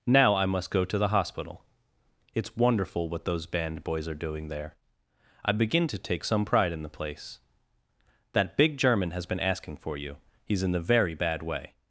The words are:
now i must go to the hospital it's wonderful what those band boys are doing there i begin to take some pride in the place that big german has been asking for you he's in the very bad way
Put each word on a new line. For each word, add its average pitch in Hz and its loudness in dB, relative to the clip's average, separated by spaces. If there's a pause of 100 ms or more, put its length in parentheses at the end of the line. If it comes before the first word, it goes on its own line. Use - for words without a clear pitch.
now 123 6
i 95 2
must 95 -2
go 95 2
to 98 -2
the 101 2
hospital 85 -2 (720)
it's - -4
wonderful 107 2
what - -6
those 85 -2
band 80 -4
boys 80 -4
are 80 -4
doing 78 -6
there 76 -8 (720)
i 104 2
begin 113 2
to 110 -6
take - -4
some 107 0
pride 98 2
in 80 -4
the 78 -8
place - -8 (960)
that 95 0
big 151 2
german 107 2
has 87 -6
been 92 -4
asking 85 -2
for 76 -6
you 71 -8 (280)
he's 95 0
in 92 2
the 90 2
very 92 2
bad 80 -2
way 78 -6 (160)